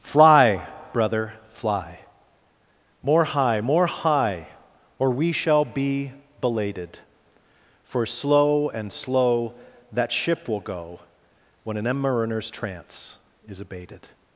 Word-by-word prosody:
Fly, 145 -9 +7 0.3
brother, 110 -1 -1 0.2
fly! 100 -6 -4 1.0
more 155 +4 +4
high, 130 -8 +1
more 155 +10 +3
high 125 - 0 0.5
Or 135 0 +2
we 150 +7 0
shall 150 -2 +3
be 140 -1 -3 0.3
belated: 100 -7 -4 0.8
For 120 -2 -2
slow 145 +5 +2
and 105 -3 -8
slow 120 -2 0 0.4
that 120 +1 -1
ship 165 +7 -1
will 110 -3 -2
go, 85 -2 -10 0.6
When 110 -1 -6
an 105 - -5
Mariner's 115 -5 -2
trance 95 -6 -10 0.3
is 100 -2 -13
abated. 95 -3 -15
120 Hz, 110 wpm, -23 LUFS, 105-140 Hz, 1.0 s, Fly